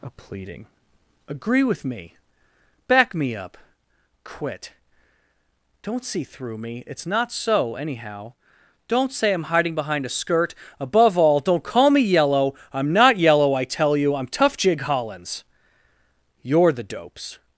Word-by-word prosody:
A - - -12
pleading: 95 0 -15 0.6
Agree 225 - 0
with 215 - -2
me 100 -11 -9 0.7
back 255 -3 +5
me 140 -9 -3
up 95 -3 -13 0.7
quit! - - -11 1.1
Don't 245 +4 -7
see 245 - -5
through 120 -4 -12
me 115 +2 -11
it's 140 +1 -11
not 230 +7 -2
so, 215 - -1
anyhow! 115 -6 -10 0.5
Don't 255 +3 0
say 220 -7 +1
I'm 180 -4 -3
hiding 170 +1 0
behind 150 -2 -3
a - - -8
skirt... 170 +5 -1 0.3
Above 195 - +3
all, 155 -4 +5
don't 175 +2 0
call 255 +4 +4
me 285 -1 +5
yellow! 140 - +2 0.2
I'm 135 +2 -2
not 240 +6 +7
yellow, 150 -4 +4
I 130 -1 -1
tell 145 +3 0
you! 145 0 0
I'm 130 -2 -6
tough 275 - +1
Jig 180 -6 +1
Hollins! 115 -11 -5 1.0
You're 165 +6 +4
the 120 -3 -9
dopes!... 100 - -13
150 Hz, 145 wpm, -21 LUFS, 130-205 Hz, 1.1 s, not